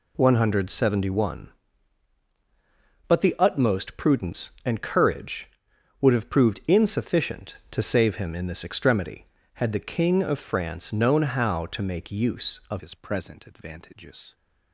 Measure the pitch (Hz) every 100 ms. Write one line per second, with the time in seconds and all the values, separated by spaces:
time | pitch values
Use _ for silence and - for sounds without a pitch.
0 | _ - 131 120 110 101 92 - 110 101
1 | 95 95 101 65 - _ _ _ _ _
2 | _ _ _ _ _ _ _ _ _ _
3 | _ 170 190 - 190 143 120 92 - -
4 | 156 135 87 - - - 131 113 - 185
5 | 131 67 - - - _ _ _ _ _
6 | 135 120 - 147 117 101 - 202 214 -
7 | - 170 - - - - _ - - 123
8 | 113 98 90 82 90 87 - - 135 110
9 | 90 - - _ _ - 120 104 - -
10 | 170 185 185 143 - 98 85 82 - 107
11 | 117 156 147 123 117 85 85 - 98 87
12 | - 98 120 - - - _ 98 - -
13 | - 98 - 78 - - 85 78 - -
14 | 80 - - _ _ _ _